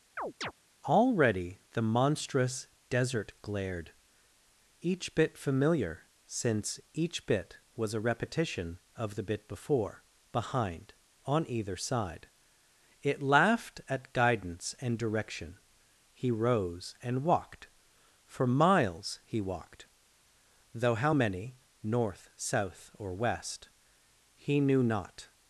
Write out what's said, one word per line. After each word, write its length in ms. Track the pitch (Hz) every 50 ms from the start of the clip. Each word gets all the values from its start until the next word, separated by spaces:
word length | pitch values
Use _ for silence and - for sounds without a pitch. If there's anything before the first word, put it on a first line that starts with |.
| _ _ _ - - 440 - _ - - - _ _ _ _ _ -
Already 720 | - 147 196 240 262 247 175 139 120 98 92 87 87 95 - _ _ -
the 80 | 117
monstrous 840 | 113 110 110 120 131 143 151 - - - - 135 127 127 127 - - _ _ _ _ _
Desert 420 | 131 123 127 127 127 110 98 - - _
glared, 500 | - 107 101 101 98 95 92 85 80 - - _ _ _ _ _ _ _ _ _ _ _ _ _ _ _ _ _
each 320 | - 170 190 180 - - _
bit 240 | - 160 - -
familiar, 720 | - - 147 135 131 139 156 175 151 104 82 78 - - _ _ _ _
since 540 | - - - - 120 110 107 101 - - - _ _ -
each 340 | 156 165 160 - - -
bit 300 | - 123 95 82 - - - _ _ _
was 180 | - 113 104 113
a 60 | 110
repetition 800 | 104 120 117 - - - - 160 165 160 - 113 87 85 85 - _ _ _
of 200 | - 117 101 101
the 60 | 113
bit 260 | 101 98 107 101 _
before, 560 | - 104 - - - 147 127 101 90 - - _ _ _ _ _ _
behind, 640 | - 120 107 - - 131 113 95 82 - - - - _ _ _ _ _ _
on 200 | - 139 160 160
either 300 | - 127 113 104 101 92
side. 520 | - - - 135 120 104 85 80 85 - - _ _ _ _ _ _ _ _ _ _ _ _ _ _ -
It 180 | 143 135 -
laughed 600 | 139 135 139 147 165 202 233 226 - - _ - -
at 260 | - 135 135 - - _
guidance 600 | 127 120 120 120 107 92 87 85 90 - - - -
and 160 | 135 120 117
direction. 600 | 110 117 110 104 110 104 - - - 85 78 85 - _ _ _ _ _ _ _ _ _ _ _
He 180 | - - 127
rose 640 | 117 107 113 120 123 110 95 87 85 90 - - - _ -
and 220 | 120 123 131 139
walked; 420 | 170 165 - - - - - - - _ _ _ _ _ _ _ _ _ _ _
for 220 | _ - - 135
miles 720 | 123 123 139 156 180 196 180 131 95 85 85 98 - - - _
he 160 | _ - 110
walked, 440 | 98 92 90 82 82 - - - - _ _ _ _ _ _ _ _ _ _ _ _ _ _ _ _ _ -
though 220 | 117 123 120 117
how 180 | 107 135 151
many, 460 | 156 143 120 107 92 90 104 127 - - _ _ _ _
north, 460 | - 107 113 123 117 101 90 - - - _
south, 540 | - - - - 117 101 92 - - - - -
or 180 | - 107 95 90
west, 560 | 95 120 113 92 82 - - - - - - _ _ _ _ _ _ _ _ _ _ _ _ _
he 240 | _ - - 143 143
knew 240 | 143 135 135 131 127
not. 460 | 113 113 101 87 - _ - - - _ _ _